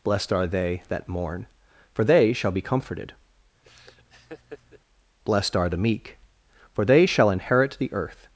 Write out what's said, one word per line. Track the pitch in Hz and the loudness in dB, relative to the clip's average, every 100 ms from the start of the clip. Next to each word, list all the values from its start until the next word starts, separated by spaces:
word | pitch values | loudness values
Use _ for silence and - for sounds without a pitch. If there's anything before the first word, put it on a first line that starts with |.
Blessed | - 101 - | -2 -4 -2
are | 95 90 | -2 -2
they | 92 87 87 - | -2 -4 -6 -8
that | 87 78 | -10 -8
mourn: | 87 85 90 107 _ _ _ _ | -8 -6 -8 -14 _ _ _ _
for | - | -2
they | 110 165 113 | 4 4 4
shall | 123 104 | 2 -2
be | 92 - | -4 -4
comforted. | 131 - 85 - - _ _ _ _ _ - - _ _ - _ 156 _ 147 _ 147 _ _ _ _ | -4 -4 -12 -12 -18 _ _ _ _ _ -20 -20 _ _ -20 _ -20 _ -20 _ -20 _ _ _ _
Blessed | - 104 - | 0 0 0
are | 95 87 | -2 -2
the | 85 | 0
meek: | 113 107 - - - _ _ _ - | 0 -2 -8 -20 -20 _ _ _ -10
for | - 104 | -4 4
they | 143 | 6
shall | 185 - 107 | 6 4 4
inherit | 92 - 127 135 - | 2 0 2 2 -2
the | 131 | -6
earth. | 101 78 - - | -4 -6 -12 -20